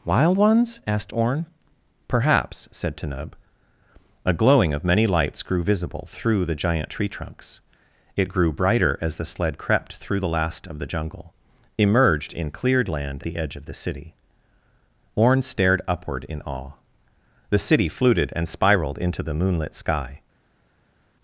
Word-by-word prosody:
"Wild 165 Hz, +7 st, +3 dB
ones?" 230 Hz, +3 st, +4 dB
asked 105 Hz, 0 st, -1 dB
Orne. 120 Hz, +8 st, 0 dB, 0.6 s
"Perhaps," -, -, +1 dB
said -, -, -4 dB
Tanub. 70 Hz, -3 st, -7 dB, 0.9 s
A 90 Hz, -, +3 dB
glowing 110 Hz, -, +5 dB
of 75 Hz, -, -4 dB
many 90 Hz, +5 st, +4 dB
lights 85 Hz, -8 st, 0 dB
grew 90 Hz, -2 st, -2 dB
visible 90 Hz, -2 st, -2 dB
through 110 Hz, -5 st, 0 dB
the 80 Hz, -1 st, -2 dB
giant 80 Hz, 0 st, -2 dB
tree 105 Hz, -2 st, -3 dB
trunks. -, -, -10 dB, 0.5 s
It -, -, 0 dB
grew 85 Hz, -4 st, +1 dB
brighter -, -, +2 dB
as 80 Hz, -1 st, -2 dB
the -, -, -5 dB
sled -, -, -2 dB
crept -, -, -1 dB
through 100 Hz, -, -3 dB
the 95 Hz, -, -2 dB
last 80 Hz, +2 st, -2 dB
of 80 Hz, -4 st, -11 dB
the -, -, -5 dB
jungle, 85 Hz, +2 st, -7 dB, 0.4 s
emerged 105 Hz, -, +4 dB
in 80 Hz, -3 st, -5 dB
cleared 130 Hz, -, +1 dB
land 70 Hz, -3 st, -5 dB
the 85 Hz, 0 st, -6 dB
edge 80 Hz, -3 st, -5 dB
of 75 Hz, -, -14 dB
the -, -, -11 dB
city. -, -, -5 dB, 1.0 s
Orne 130 Hz, +4 st, +5 dB
stared 95 Hz, -7 st, +3 dB
upward 85 Hz, -7 st, -4 dB
in 75 Hz, -2 st, -8 dB
awe. 70 Hz, +1 st, -9 dB, 0.8 s
The 105 Hz, -, +4 dB
city 155 Hz, +8 st, +6 dB
fluted 125 Hz, -2 st, +2 dB
and 85 Hz, 0 st, -2 dB
spiraled 95 Hz, -8 st, +2 dB
into 90 Hz, 0 st, -2 dB
the 80 Hz, -, -5 dB
moonlit 85 Hz, -2 st, -1 dB
sky. 70 Hz, -3 st, -3 dB
90 Hz, 155 wpm, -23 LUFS, 80-110 Hz, 1.0 s, city